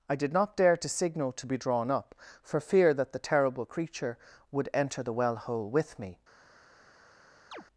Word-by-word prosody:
I 140 - +2
did 145 +1 -2
not 205 +3 +2
dare 180 -3 +7
to 155 -3 -5
signal 160 -4 -1
to - - -10
be 130 0 -3
drawn 120 +1 0
up, 130 -6 -3 0.3
for 155 - -2
fear 170 +2 +6
that 135 -1 -2
the 130 - -5
terrible 130 -6 +1
creature 160 -6 -6 0.3
would 140 0 -2
enter 140 -2 -1
the 120 -2 -4
well 120 0 +1
hole 110 -1 -5
with 155 +4 -1
me. 95 -3 -12
135 Hz, 180 wpm, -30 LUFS, 125-155 Hz, 0.3 s, dare